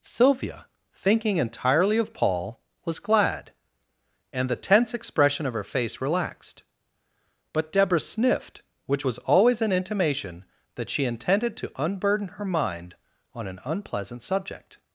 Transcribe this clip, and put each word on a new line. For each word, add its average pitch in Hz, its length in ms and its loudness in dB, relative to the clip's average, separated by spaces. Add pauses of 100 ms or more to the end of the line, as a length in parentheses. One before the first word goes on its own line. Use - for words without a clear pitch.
Sylvia, - 640 0 (280)
thinking 214 420 2
entirely 156 600 2
of 226 160 -2
Paul, 95 480 -2 (240)
was 165 140 -4
glad, 180 520 0 (840)
and 127 160 -2
the 123 60 2
tense 226 380 2
expression 151 520 0
of 127 80 -2
her 107 100 -4
face 117 380 -4
relaxed; 151 640 -6 (920)
but 156 180 -2
Deborah 185 280 4
sniffed, - 640 0 (220)
which 139 200 -2
was 123 160 0
always 220 400 4
an 214 120 0
intimation 165 720 -2 (300)
that 120 160 -6
she 143 140 -2
intended 190 520 0
to - 200 -8
unburden 202 500 -2
her - 180 -8
mind 95 500 -2 (380)
on 113 140 -6
an 95 160 -8
unpleasant 123 580 -6
subject. - 580 -6 (160)